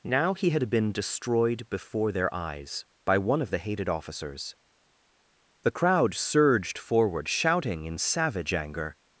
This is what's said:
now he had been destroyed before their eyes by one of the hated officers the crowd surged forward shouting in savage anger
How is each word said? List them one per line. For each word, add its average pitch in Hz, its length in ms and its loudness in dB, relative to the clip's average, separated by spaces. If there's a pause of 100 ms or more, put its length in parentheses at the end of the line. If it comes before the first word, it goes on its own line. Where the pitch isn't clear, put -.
now 147 300 0
he 185 160 2
had 143 200 2
been 110 220 2
destroyed 117 760 0
before 107 420 -2
their 92 220 0
eyes 76 520 -8 (200)
by 98 120 6
one 110 240 2
of 101 100 -4
the 90 80 0
hated 101 280 -4
officers 78 680 -6 (1080)
the 117 80 2
crowd 170 440 2
surged 139 600 2
forward 98 500 0
shouting 123 580 -2
in 82 140 -6
savage 113 540 -2
anger 78 440 -4 (220)